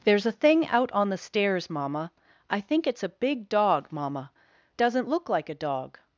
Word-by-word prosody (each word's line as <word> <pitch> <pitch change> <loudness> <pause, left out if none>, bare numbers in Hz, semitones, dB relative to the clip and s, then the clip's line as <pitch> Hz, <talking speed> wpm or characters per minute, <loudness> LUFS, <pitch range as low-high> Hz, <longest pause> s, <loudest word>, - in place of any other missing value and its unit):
"There's 205 -1 +5
a 230 - +2
thing 305 +8 +5
out 240 +1 +2
on 205 0 +2
the 190 - -2
stairs, 195 -2 0
mamma. 150 +1 -5 0.4
I 200 - 0
think 305 +10 0
it's 245 -5 -2
a 195 - -2
big 230 +3 -3
dog, 210 -2 +3
mamma, 140 -2 -6 0.5
doesn't 245 +1 +2
look 335 +5 -2
like 155 0 -1
a - - -5
dog." 140 -3 -6
205 Hz, 195 wpm, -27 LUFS, 160-245 Hz, 0.5 s, There's